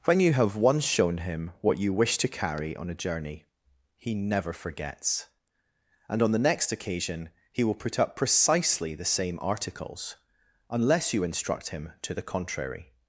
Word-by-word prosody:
When 170 +3 +5
you 175 -3 +6
have 115 -6 +2
once 130 +7 +4
shown 85 -10 +3
him 85 0 -6
what - - +3
you 100 -1 0
wish 115 +4 +3
to - - +2
carry 80 - -5
on 85 - -9
a 85 - -6
journey, 75 -4 -6 0.5
he 115 +5 -6
never 100 -4 -2
forgets, 85 - -3 0.8
and 110 +2 +1
on 110 - +3
the 110 - +2
next 150 -1 +3
occasion 90 -6 -5 0.2
he 125 - 0
will 110 -2 +1
put - - -5
up - - +1
precisely 155 - +5
the 90 - -11
same 90 -1 +1
articles, - - -5 0.5
unless 130 +9 +2
you - - 0
instruct 85 -2 -3
him 80 +1 -10
to - - -5
the - - -6
contrary. 65 -1 -7
100 Hz, 170 wpm, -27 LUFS, 85-120 Hz, 0.8 s, you